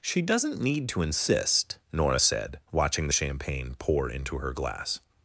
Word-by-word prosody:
"She 180 Hz, -, 0 dB
doesn't 235 Hz, -, +1 dB
need 135 Hz, -1 st, -1 dB
to 90 Hz, -, -2 dB
insist," 75 Hz, -2 st, +2 dB
Nora -, -, +2 dB
said, -, -, +3 dB
watching 80 Hz, -3 st, +1 dB
the 70 Hz, -, +2 dB
champagne 70 Hz, -2 st, -1 dB
pour 65 Hz, -, 0 dB
into 65 Hz, +3 st, -6 dB
her 65 Hz, -1 st, -5 dB
glass. -, -, -4 dB
75 Hz, 160 wpm, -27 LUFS, -, -, said